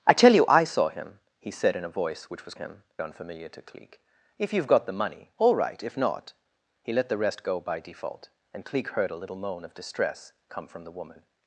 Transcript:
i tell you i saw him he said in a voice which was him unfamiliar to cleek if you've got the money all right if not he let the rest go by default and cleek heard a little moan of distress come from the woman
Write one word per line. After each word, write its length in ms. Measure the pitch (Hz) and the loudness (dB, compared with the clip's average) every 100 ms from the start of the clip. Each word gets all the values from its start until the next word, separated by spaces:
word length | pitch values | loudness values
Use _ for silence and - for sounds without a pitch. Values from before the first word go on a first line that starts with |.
| - | 4
i 60 | |
tell 200 | 156 240 | 8 8
you 120 | 214 - | 8 6
i 160 | 151 | 4
saw 260 | 165 - 78 | 4 0 -2
him 300 | - 80 98 _ _ | -2 -14 -18 _ _
he 120 | 104 | -14
said 240 | - 104 | -2 -2
in 80 | 92 | 0
a 60 | 87 | -6
voice 400 | 95 82 80 - | -4 -4 -6 -12
which 160 | 87 | -14
was 80 | - | -14
him 300 | - 85 101 _ - | -14 -14 -14 _ -10
unfamiliar 480 | 80 - 85 82 80 | -10 -10 -14 -12 -14
to 120 | - | -16
cleek 400 | - - - - _ _ _ _ | -20 -20 -20 -20 _ _ _ _
if 140 | 202 | -2
you've 140 | 208 135 | -2 4
got 200 | 131 - | 4 4
the 60 | |
money 360 | 95 104 78 - _ | -4 -6 -6 -20 _
all 180 | 226 | 4
right 280 | 151 76 - | 4 0 -4
if 140 | 117 - | -10 -2
not 360 | 123 57 - _ _ _ _ _ | -2 -2 -10 _ _ _ _ _
he 120 | - | -2
let 160 | 117 123 | -2 0
the 80 | 107 | 0
rest 260 | 104 - | 0 -2
go 180 | - 92 | -6 -4
by 180 | 85 82 | -4 -8
default 500 | 85 85 - - - _ _ | -10 -12 -12 -12 -20 _ _
and 120 | 101 | -16
cleek 240 | - 139 113 | -6 -6 -4
heard 220 | - 95 | -2 -2
a 40 | |
little 200 | 82 92 | -4 -10
moan 300 | 95 101 87 | -8 -8 -8
of 100 | 82 | -12
distress 580 | - - - 87 71 - _ _ | -16 -12 -4 -4 -4 -20 _ _
come 180 | - 87 | -14 -12
from 180 | 90 | -16
the 60 | 85 | -14
woman 320 | 87 80 80 _ _ | -14 -14 -18 _ _